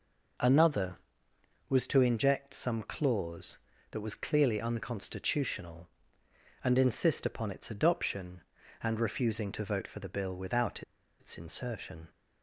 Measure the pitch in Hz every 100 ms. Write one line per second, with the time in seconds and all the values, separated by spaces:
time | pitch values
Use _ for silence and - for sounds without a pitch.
0 | _ _ _ _ 123 139 165 110 92 90
1 | _ _ _ _ _ _ _ 131 - 139
2 | 123 117 139 139 - - - 113 - -
3 | 143 110 85 85 - - _ _ _ 110
4 | 104 - - 151 135 107 117 117 - 113
5 | - 101 - 151 135 - 87 82 87 _
6 | _ _ _ _ _ _ 127 123 127 -
7 | 170 - - - 107 95 - 104 160 170
8 | - 101 90 90 _ _ - - 113 113
9 | 117 - 120 110 101 - 101 101 - 101
10 | 92 101 95 92 92 120 117 - - _
11 | _ _ - - 85 - 123 110 - 82
12 | 82 _ _ _